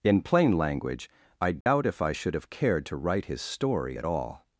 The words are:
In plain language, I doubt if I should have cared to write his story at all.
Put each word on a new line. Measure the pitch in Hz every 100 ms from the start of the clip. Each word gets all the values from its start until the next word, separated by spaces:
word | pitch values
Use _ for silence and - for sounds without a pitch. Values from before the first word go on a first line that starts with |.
In | 104 101
plain | - 175 156 87
language, | 78 69 64 64 - _ _ _
I | 90
doubt | 78 120 143
if | 131 -
I | 78
should | 76 92
have | 78 -
cared | - 135 82 69
to |
write | 73 82 92
his | - 65
story | - - 139 104 64 60
at |
all. | 82 80 60 - _